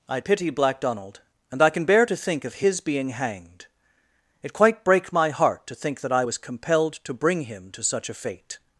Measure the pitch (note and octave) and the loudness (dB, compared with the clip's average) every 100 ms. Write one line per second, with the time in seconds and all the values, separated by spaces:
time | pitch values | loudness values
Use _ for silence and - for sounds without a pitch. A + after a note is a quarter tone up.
0 | - C3 D#3 G3 F3 C#3 C3+ C3 C3 A2 | -6 -8 -2 0 0 0 0 0 -4 -4
1 | G2 - _ _ _ C3 D#3 E3+ E3 G#3 | -12 -20 _ _ _ 4 4 4 4 4
2 | A#3 F#3 - D#3 B2 - G3 F#3 - C#3+ | 4 0 -4 -4 -6 0 0 0 -4 -4
3 | C3+ A#2+ B2+ G2 E2+ F2+ - _ _ _ | -4 -4 -6 -6 -16 -20 -20 _ _ _
4 | _ _ _ _ D3 - A3 A3 F3+ F#3 | _ _ _ _ -14 4 4 4 2 2
5 | F3+ F3 D#3+ C3+ D3 F#2 - C3 D3+ C3 | 2 0 0 2 2 2 -12 -8 -6 -6
6 | C3 B2+ B2 - - B2 - D#3+ D#3+ - | 0 0 0 -4 -10 -10 0 0 0 -4
7 | - B2 D#3 F3+ A#2+ G2+ F#2 G#2 A2 A#2+ | -12 -2 0 0 -6 -12 -16 -6 -4 -4
8 | - G#2+ A#2+ F#2+ _ - _ | -8 -8 -8 -10 _ -20 _